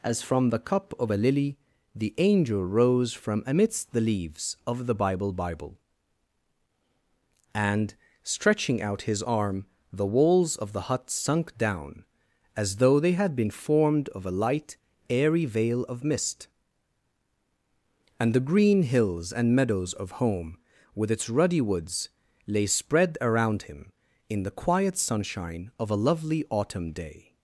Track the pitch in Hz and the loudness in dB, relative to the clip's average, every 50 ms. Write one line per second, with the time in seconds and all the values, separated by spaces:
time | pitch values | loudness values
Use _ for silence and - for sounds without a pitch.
0 | - 117 117 - - - 131 131 127 120 113 113 - - 190 196 196 _ - - | -2 -2 -2 -2 -2 0 2 2 2 2 0 -2 -2 -2 -2 -2 -2 _ -6 -4
1 | 123 110 104 101 110 131 139 143 143 143 139 _ _ _ _ _ _ _ _ 107 | -2 0 0 2 2 2 2 2 -2 -4 -6 _ _ _ _ _ _ _ _ -4
2 | 110 104 - - 175 202 208 190 160 117 107 98 90 90 98 113 120 123 127 123 | -4 -4 0 2 2 4 4 4 4 2 0 0 0 2 4 4 6 6 6 2
3 | 123 117 - - - 110 107 107 - 131 139 175 214 220 - - - _ - 117 | 2 0 -4 -8 -4 -2 -2 -2 -2 0 2 2 2 2 0 -8 -10 _ -2 0
4 | 113 113 107 98 87 80 78 - - - - _ _ - 120 123 123 120 117 101 | 2 2 0 -2 -4 -8 -10 -10 -10 -10 -10 _ _ -6 -6 -4 -2 -4 -2 0
5 | 101 95 95 92 101 101 92 90 87 87 85 82 - 71 - _ _ _ _ _ | 0 -2 0 -2 -2 -4 -2 -4 -6 -6 -6 -8 -12 -16 -16 _ _ _ _ _
6 | _ _ _ _ _ _ _ _ _ _ _ _ _ _ _ _ _ _ _ _ | _ _ _ _ _ _ _ _ _ _ _ _ _ _ _ _ _ _ _ _
7 | _ _ _ _ _ _ _ _ _ _ _ 107 104 101 101 107 107 101 - _ | _ _ _ _ _ _ _ _ _ _ _ 0 0 2 2 0 -2 -4 -6 _
8 | _ _ _ _ _ - - - - 208 214 - - - 127 110 - 104 101 - | _ _ _ _ _ -8 -8 0 2 2 2 2 0 -2 -2 -2 -2 -4 -6 -4
9 | - 113 107 98 - 120 120 107 104 101 98 98 101 _ _ _ _ _ - 95 | -2 -2 -2 -2 -2 -2 -2 0 0 -2 -2 -6 -8 _ _ _ _ _ -4 -4
10 | 101 98 107 127 151 165 180 185 175 156 - - 110 101 104 101 87 - 127 135 | -2 0 2 4 4 6 6 4 2 0 -2 -6 -8 -6 -6 -8 -4 -2 -4 -4
11 | _ - - - - - 143 165 160 - _ - 113 107 98 82 71 73 76 - | _ -8 -8 -4 -2 0 0 0 -2 -4 _ -2 -2 0 0 -4 -8 -12 -14 -18
12 | - _ _ _ _ _ _ _ _ _ _ 110 107 95 98 101 127 131 139 143 | -20 _ _ _ _ _ _ _ _ _ _ -4 -4 -4 0 4 4 6 6 6
13 | 156 180 180 175 208 190 143 123 113 104 - - - - 151 151 156 151 151 151 | 4 2 2 2 0 0 0 0 -2 -2 -4 -6 -2 2 4 4 4 4 2 0
14 | 139 - - 95 92 92 90 95 107 120 143 151 - - - _ _ _ _ _ | -2 -4 -10 -8 -6 -4 -2 0 0 0 0 -2 -4 -10 -20 _ _ _ _ _
15 | _ - 123 127 143 156 160 170 165 123 104 110 113 117 120 123 120 - 127 120 | _ -2 0 2 2 2 2 2 0 0 0 0 0 2 0 -2 -2 -4 -8 -4
16 | 135 151 139 113 - - - _ - _ _ _ _ _ _ _ _ _ _ _ | -2 -2 -2 -2 -2 -6 -8 _ -18 _ _ _ _ _ _ _ _ _ _ _
17 | _ _ _ _ _ _ _ _ _ _ _ _ _ _ _ _ _ _ _ _ | _ _ _ _ _ _ _ _ _ _ _ _ _ _ _ _ _ _ _ _
18 | _ _ _ _ 117 117 113 131 131 139 170 208 208 208 202 196 170 117 131 123 | _ _ _ _ 0 2 2 2 0 2 4 4 6 6 6 4 4 4 4 2
19 | 113 98 85 85 85 90 - 120 120 117 120 131 135 113 107 95 90 90 - - | 2 2 0 -4 -8 -6 -2 0 2 4 4 4 4 2 2 0 -2 -4 -6 -8
20 | 101 90 - - 127 117 101 87 82 80 87 _ _ _ _ _ _ _ _ 101 | -10 -10 -4 -2 0 0 0 -2 -6 -10 -12 _ _ _ _ _ _ _ _ -4
21 | 110 104 113 107 - - 113 139 175 180 175 160 123 101 95 87 80 85 - - | 0 0 0 -2 -2 -2 2 2 2 2 2 0 2 2 0 -2 -2 -6 -8 -8
22 | - - _ _ _ _ _ _ _ - 104 104 104 98 - - - _ 143 160 | -8 -10 _ _ _ _ _ _ _ -2 0 0 2 2 0 -2 -2 _ 2 2
23 | 185 175 156 - 127 117 113 117 113 110 107 101 - - 73 73 - 95 _ _ | 2 2 0 -4 -2 0 2 2 2 2 0 -2 -4 -10 -16 -16 -18 -20 _ _
24 | _ _ _ _ _ _ 110 101 95 - - - - 180 175 185 196 196 190 - | _ _ _ _ _ _ -4 -2 -2 -4 -6 -4 0 0 2 2 2 0 -2 -2
25 | - - 113 107 101 - - 98 87 82 82 82 90 107 _ - 117 104 107 101 | -2 -2 -2 -2 -2 -4 -6 -8 -8 -8 -8 -10 -12 -12 _ -8 -2 -2 0 2
26 | 107 139 170 160 160 156 160 156 - - 113 104 101 - - 98 87 82 76 87 | 2 2 0 0 -2 -4 -4 -4 -4 -2 -2 -2 -2 -4 -6 -6 -6 -6 -8 -8
27 | 82 76 78 73 - _ _ _ | -10 -12 -14 -18 -20 _ _ _